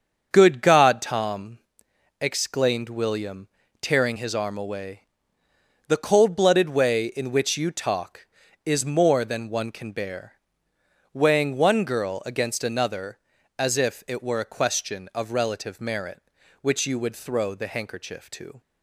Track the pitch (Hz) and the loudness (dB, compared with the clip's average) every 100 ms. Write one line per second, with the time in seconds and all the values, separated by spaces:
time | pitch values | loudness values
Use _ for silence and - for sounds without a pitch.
0 | _ _ _ 196 190 131 170 156 135 117 | _ _ _ 8 8 6 6 8 6 4
1 | - 117 107 101 104 117 _ _ _ _ | -4 -4 -4 -6 -10 -18 _ _ _ _
2 | _ _ 143 - - 135 131 120 117 117 | _ _ -6 -4 -4 2 2 2 -6 -2
3 | 113 107 101 95 98 _ _ _ - 143 | -2 -2 -6 -10 -16 _ _ _ 0 2
4 | 123 113 117 107 104 101 101 101 95 98 | 2 -2 -4 -4 -4 -6 -8 -8 -10 -16
5 | _ _ _ _ _ _ _ _ _ 156 | _ _ _ _ _ _ _ _ _ -2
6 | - 202 220 175 185 180 165 139 127 113 | 4 4 4 4 6 6 4 2 2 2
7 | 113 - 131 123 135 - 165 - - 95 | -2 -6 -2 0 0 -4 -4 -4 -2 -2
8 | 87 - _ _ _ _ - 147 131 147 | -4 -18 _ _ _ _ -2 -2 0 4
9 | 170 135 113 117 113 113 113 - 113 101 | 4 4 0 -6 -4 -6 -6 -8 -10 -8
10 | 98 92 - _ _ _ _ _ _ _ | -8 -10 -14 _ _ _ _ _ _ _
11 | _ 135 151 151 147 131 170 226 151 120 | _ 0 4 4 0 2 2 4 0 -2
12 | 98 95 - 123 117 - 120 117 120 101 | -4 -6 -6 -4 -4 -2 -4 -2 -2 -4
13 | 98 - _ _ _ - 131 127 123 - | -10 -14 _ _ _ -6 -2 0 0 -2
14 | - 123 123 117 107 - 123 - - 95 | -10 -8 -4 -4 -4 -2 -2 -2 -6 -12
15 | 95 117 110 120 113 104 110 95 117 107 | -8 -8 -4 -2 -2 -4 -10 -8 -6 -6
16 | 90 - _ _ _ _ 135 135 139 123 | -8 -14 _ _ _ _ -2 -2 -2 -2
17 | 117 113 - 120 101 98 107 120 104 95 | -4 -6 -4 -2 -2 -6 -8 -8 -10 -14
18 | - 90 - - - 131 _ _ | -12 -14 -14 -16 -16 -18 _ _